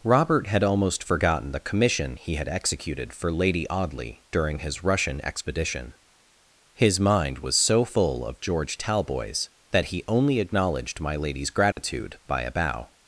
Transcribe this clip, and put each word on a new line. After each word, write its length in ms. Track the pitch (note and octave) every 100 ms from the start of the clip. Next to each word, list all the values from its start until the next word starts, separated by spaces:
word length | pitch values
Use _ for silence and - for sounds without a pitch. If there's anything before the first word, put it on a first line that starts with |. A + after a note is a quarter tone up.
Robert 440 | A2 B2+ D#3 D3+ F#2+
had 160 | G#2
almost 400 | G2 G2+ G2 -
forgotten 480 | - E2+ E2+ D#2 C2
the 80 | C#2+
commission 560 | - G2+ A#2+ - C#2
he 220 | B1 -
had 120 | D2+ C#2+
executed 640 | F2+ - D2 - C2+ B1
for 200 | - E2+
Lady 360 | E2 F#2 E2+ -
Audley 540 | F#2 F2 C2+ A#1 - _
during 280 | E2+ D2+ D2+
his 240 | D#2 C#2
Russian 400 | F#2 F#2+ - C#2
expedition. 680 | - - - E2 D#2+ C2+ A#1+ - _ _ _ _ _ _ _
His 260 | - A2 F#2
mind 380 | G2 G#2 C#2+ B1+
was 180 | C2 -
so 300 | - A2+
full 420 | A#2+ - E2+ B1 A#1+
of 140 | B1+
George 360 | - E2+ D2+ -
Talboys 760 | - G#2+ D#2 C2 G#1+ - - _ _
that 160 | F#2 E2
he 160 | F2+ -
only 320 | A#2 C#3+ B2+
acknowledged 600 | F#2+ G2+ F#2 C#2 B1 -
my 140 | D2+
lady's 380 | D2+ D2+ C#2 C#2
gratitude 680 | - G2+ - - B1+ - - -
by 160 | C2+
a 80 | A#1+
bow. 380 | E2+ D#2 A1+ A#1+ _